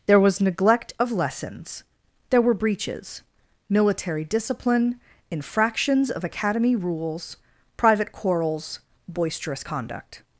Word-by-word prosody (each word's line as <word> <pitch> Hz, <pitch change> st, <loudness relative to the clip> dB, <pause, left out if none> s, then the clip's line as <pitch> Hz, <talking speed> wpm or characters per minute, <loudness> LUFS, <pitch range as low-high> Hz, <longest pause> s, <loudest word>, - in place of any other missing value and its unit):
There 205 Hz, 0 st, +9 dB
was 195 Hz, 0 st, +4 dB
neglect 195 Hz, +5 st, +3 dB
of 240 Hz, +1 st, +1 dB
lessons; -, -, -5 dB, 0.5 s
there 250 Hz, -2 st, +6 dB
were 240 Hz, 0 st, +4 dB
breaches 215 Hz, -2 st, -4 dB, 0.5 s
military 195 Hz, -6 st, +1 dB
discipline, 240 Hz, +4 st, 0 dB, 0.3 s
infractions 225 Hz, -, +1 dB
of -, -, -6 dB
academy 225 Hz, +7 st, +1 dB
rules, 165 Hz, -4 st, -5 dB, 0.4 s
private 215 Hz, -2 st, +4 dB
quarrels, 165 Hz, -5 st, -2 dB, 0.3 s
boisterous 160 Hz, -5 st, -4 dB
conduct. 125 Hz, -6 st, -9 dB
205 Hz, 105 wpm, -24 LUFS, 170-230 Hz, 0.5 s, There